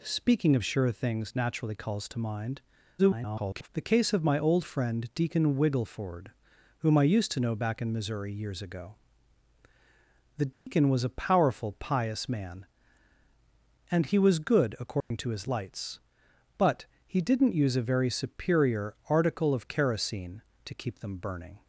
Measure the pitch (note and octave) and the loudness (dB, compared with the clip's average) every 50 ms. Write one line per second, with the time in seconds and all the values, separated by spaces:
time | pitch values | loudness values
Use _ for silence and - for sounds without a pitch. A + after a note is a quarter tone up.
0 | - - - - _ B3 B3 - - D#3 C#3 B2 G2+ - - C3+ C3 B2 A2 _ | -6 -6 -8 -2 _ 2 2 4 4 4 4 4 2 0 0 0 0 0 0 _
1 | - B2 A2+ A2 A2 - _ B2+ A#2+ A#2+ - - - G#2+ A2 - - A2+ G#2 G#2+ | -2 -2 -2 -2 -4 -4 _ -4 -4 -4 -4 -6 -8 -8 -8 -6 -6 -6 -6 -6
2 | - - - A#2 A2+ A2 G#2+ G#2 G#2+ A#2+ C#3 - _ _ _ _ _ _ _ - | -6 -8 -6 -6 -4 -4 -4 -6 -6 -6 -8 -8 _ _ _ _ _ _ _ 2
3 | F#3+ G3 A#2+ A2+ A#2+ G#2+ G#2+ A2 G#2+ F#2+ F#2+ - - - _ D#3 - - A3 A#3+ | 2 2 4 0 -4 -6 -4 -4 -4 -4 -4 -6 -12 -10 _ -10 -2 2 2 2
4 | A3 - - F#3 D#3 D#3 C#3 D3 - D#3 E3+ F3+ D#3+ - - C#3 B2 A#2 A2+ A#2 | 2 2 0 2 2 2 2 2 2 2 2 2 0 -2 -4 -2 -2 -2 -2 -4
5 | A#2 A#2+ _ - E3+ D#3 - E3+ D#3 D3+ C#3 C3+ D3+ D#3 C#3 B2+ A2 - - - | -4 -6 _ -2 -2 0 2 2 2 2 2 2 2 2 2 0 -2 -4 -6 -10
6 | G#2 F2+ E2+ F2 F#2+ - _ _ _ _ _ _ _ _ _ _ - D#3+ D3+ D3 | -10 -10 -10 -12 -14 -18 _ _ _ _ _ _ _ _ _ _ 2 4 6 6
7 | C#3+ C#3+ F#3+ A3+ G#3 - - C3+ B2 A#2 A#2 G#2 A#2 A2+ A2 - A#2+ A2+ A2+ A2+ | 6 6 4 4 2 0 -2 -2 -2 -2 -2 -2 -2 -4 -4 -4 -4 -4 -4 -4
8 | G#2 G2+ A2 G#2 G2+ G2+ G2+ G#2 G#2+ G#2 F#2+ E2+ G#2 F2 F#2 F#2 E2+ F2+ G#2 _ | -4 -4 -6 -6 -6 -8 -8 -6 -6 -8 -8 -8 -10 -12 -12 -12 -12 -14 -18 _
9 | _ _ _ _ _ _ _ _ _ _ _ _ _ _ _ _ _ _ _ _ | _ _ _ _ _ _ _ _ _ _ _ _ _ _ _ _ _ _ _ _
10 | _ _ _ _ _ _ _ - D3 C3 - _ _ - - E3+ C#3+ C#3 C3+ B2+ | _ _ _ _ _ _ _ -4 -4 -4 -4 _ _ -2 2 2 4 4 4 2
11 | A#2+ A#2+ _ - - - F#3 F3+ D#3+ C3+ A#2 - - G#2 G2 _ - - C#3+ B2+ | 0 -4 _ -8 -2 2 4 4 4 2 2 -2 -8 -8 -8 _ -6 -2 -2 -2
12 | A#2 A2 A2 - - - B2 G#2+ G2 F2+ E2+ F#2+ F#2+ _ _ _ _ _ _ _ | -2 -2 -6 -8 -6 -6 -6 -6 -6 -10 -12 -14 -16 _ _ _ _ _ _ _
13 | _ _ _ _ _ _ _ _ _ _ _ _ _ _ _ _ _ _ F3+ E3+ | _ _ _ _ _ _ _ _ _ _ _ _ _ _ _ _ _ _ 0 0
14 | D3+ - G3+ G3+ F#3+ G3 F3+ D#3+ D3+ - A#3+ G3 C3 G#2 - - A#2+ - - D3 | 2 2 2 6 6 6 4 4 2 4 4 4 4 2 -2 -8 -12 -4 -4 -4
15 | - _ A2+ - - B2 A2+ G2+ - C3 C3 A2 G2 F#2+ - - - - - - | -4 _ -10 -6 -4 -6 -6 -4 -4 -4 -4 -4 -4 -8 -10 -12 -12 -12 -12 -16
16 | _ _ _ _ _ _ _ _ _ _ _ - G3+ D#3+ B2 - - _ _ _ | _ _ _ _ _ _ _ _ _ _ _ 2 2 2 2 0 -10 _ _ _
17 | _ _ - F#3 E3 A#3 C4 B3 C4+ A#3+ F#3+ D#3 C#3+ C3+ A#2+ C3 A#2 A#2 C3 B2+ | _ _ -2 -2 2 2 2 4 4 2 4 2 2 2 2 0 0 0 0 2
18 | B2+ B2 - - - - _ - - - F3+ D#3+ D3 B2+ A2+ G#2 G2+ G#2+ - _ | 2 0 0 -2 -6 -8 _ -8 -2 2 4 4 4 4 2 0 -4 -6 -10 _
19 | _ - D3 D#3+ E3 E3+ - - E3 D3+ C#3 A#2 - _ - - D3 C3 A2+ G#2 | _ 0 2 2 2 2 0 0 0 0 0 0 -4 _ -2 0 0 0 0 -2
20 | - - A#2+ G2 F2+ F2+ F#2 A2 _ _ _ _ _ - A#2+ - - B2+ - _ | -4 -6 -6 -8 -8 -10 -12 -14 _ _ _ _ _ -16 -14 -8 -8 -8 -8 _
21 | - G2+ G2 F#2 - G2+ F#2 E2+ E2+ E2 F2+ - _ | -10 -8 -8 -6 -6 -6 -6 -8 -10 -14 -18 -20 _